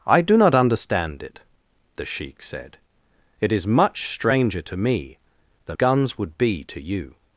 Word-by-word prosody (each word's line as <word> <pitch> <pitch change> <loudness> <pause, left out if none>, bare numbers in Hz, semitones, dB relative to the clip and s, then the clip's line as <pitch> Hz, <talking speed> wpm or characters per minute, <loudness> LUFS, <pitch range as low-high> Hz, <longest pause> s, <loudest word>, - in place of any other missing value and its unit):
"I 175 - +6
do 210 +6 +4
not 200 -9 +6
understand 105 - +1
it," - - -15 0.5
the - - -9
sheik 70 - -9
said; - - -11 0.6
"it 105 - 0
is 105 -3 0
much 110 - +2
stranger 120 -9 +1
to 90 - -10
me 100 - -2 0.5
than - - -10
guns 130 0 +1
would 90 -7 -7
be 105 - 0
to - - -11
you. 85 -3 -8
105 Hz, 165 wpm, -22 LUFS, 90-130 Hz, 0.6 s, I